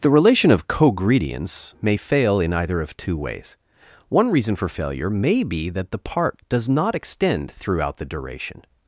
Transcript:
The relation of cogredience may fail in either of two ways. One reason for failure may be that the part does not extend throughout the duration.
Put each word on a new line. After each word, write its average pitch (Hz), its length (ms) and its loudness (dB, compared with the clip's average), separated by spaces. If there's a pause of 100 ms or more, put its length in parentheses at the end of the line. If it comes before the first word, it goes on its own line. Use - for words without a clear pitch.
The 147 80 4
relation 175 400 6
of 92 180 4
cogredience 92 1120 0
may 107 160 2
fail 104 460 2
in 85 140 0
either 85 280 -2
of 76 160 -8
two 87 200 -4
ways. 65 400 -10 (520)
One 220 220 2
reason 113 240 2
for 90 140 -2
failure 73 420 -4
may 143 320 0
be 85 280 -4
that 92 200 -6
the - 80 -6
part - 400 -4 (100)
does 120 200 -2
not 160 260 0
extend 120 560 -4
throughout 78 460 -4
the - 80 -8
duration. 67 580 -10 (240)